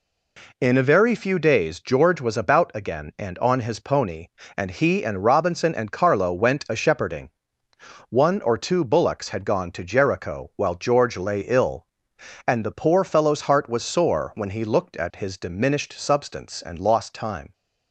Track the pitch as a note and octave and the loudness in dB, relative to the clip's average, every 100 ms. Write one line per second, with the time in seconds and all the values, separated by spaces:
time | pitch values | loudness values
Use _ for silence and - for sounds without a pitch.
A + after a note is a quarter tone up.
0 | _ _ _ - - _ B2+ C3 C3 E3 | _ _ _ -20 -20 _ 2 4 6 6
1 | A#3 G#3 F#3+ F#3 D3+ B2+ D#2+ D#2+ - B2+ | 4 2 -2 2 4 4 2 -8 -2 4
2 | E3+ E3 A#2+ A2+ G#2+ D3 F3 A2 F#2+ D#2+ | 4 2 -2 -2 2 2 2 -4 -8 -8
3 | D2 - G2+ F2+ A#2+ B2+ A#2 A2 - C#3+ | -10 -10 -10 -2 0 0 -2 -8 -2 0
4 | A2 D#2+ E2+ _ - - F#2+ F2+ E3 F#3+ | 0 -6 -14 _ -12 -6 -6 0 0 0
5 | A2+ F#2+ G#2+ D3 E3+ E3+ E3 D#3 G#2+ - | -2 0 2 4 2 -2 -2 -2 -8 0
6 | F3 A#2+ F2+ F2+ A#2 D3 - A2 - D3+ | 2 2 0 2 2 2 -4 0 0 0
7 | G2 D2+ C2+ _ _ _ _ _ - - | -2 -6 -12 _ _ _ _ _ -20 -20
8 | - A2+ D#3 G3 A#2 A2+ - F3+ B2+ E3 | -2 2 2 2 0 -2 0 -2 2 2
9 | A#2 D2+ - G2+ G2+ G2 F2 - F2+ A#2 | 2 -2 -8 -6 -2 -2 -4 -10 -2 2
10 | C#3 F#2 - C#2+ - - G2 F2 - B2 | 2 0 -6 -10 -12 -4 -2 -2 2 2
11 | B2 G#2+ F#2+ G2+ G2 B2+ F#2+ B1+ _ _ | 2 -2 -4 -4 0 0 0 -4 _ _
12 | _ _ - - - A#2+ G#2 - D#3 F#3 | _ _ -20 -6 -2 -2 -2 -2 2 2
13 | F3+ D#3+ D3+ D3 - C#3+ C#3+ A#2 - - | 4 2 2 0 2 0 2 -4 -2 0
14 | D#3+ E2 C2+ - G2+ G#2+ G#2+ A2 - - | 2 0 -4 -6 -6 -4 0 0 -2 -8
15 | E2+ - G2 F2+ F#2+ F2+ C3 C#3+ - - | -8 -6 -8 -8 -10 -2 0 0 -6 -10
16 | - C#3+ - C#2+ B1+ - - E2 G2 A2 | -2 -2 -2 -14 -14 -14 -12 -4 0 0
17 | - - A2+ F2+ C#2+ _ _ _ _ | -2 -10 -8 -8 -12 _ _ _ _